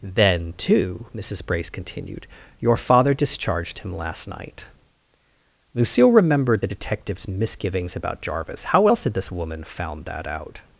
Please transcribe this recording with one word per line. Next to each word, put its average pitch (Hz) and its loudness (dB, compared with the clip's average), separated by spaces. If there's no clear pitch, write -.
"Then, 92 2
too," 117 0
Missus 104 0
Brace 87 -2
continued, - -10
"your 117 4
father 127 4
discharged 95 -2
him 92 -8
last 82 -4
night." - -12
Lucille 240 6
remembered 143 4
the 101 -2
detective's - -4
misgivings 92 -2
about 85 -6
Jarvis; 80 -4
how 202 4
else 220 4
had 110 0
this 95 -2
woman 80 -6
found 80 -8
that 78 -8
out? 78 -10